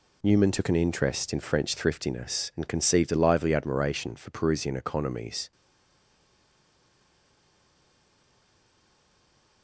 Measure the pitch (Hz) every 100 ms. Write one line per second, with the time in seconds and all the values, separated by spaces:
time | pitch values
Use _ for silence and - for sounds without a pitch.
0 | _ _ 101 104 98 - - 85 85 -
1 | 69 - - 73 - 76 - - 80 -
2 | - 60 62 - - - 80 82 - 90
3 | 80 80 82 85 82 78 71 67 71 71
4 | - 58 - - 82 78 73 67 - 76
5 | 71 60 57 - - _ _ _ _ _
6 | _ _ _ _ _ _ _ _ _ _
7 | _ _ _ _ _ _ _ _ _ _
8 | _ _ _ _ _ _ _ _ _ _
9 | _ _ _ _ _ _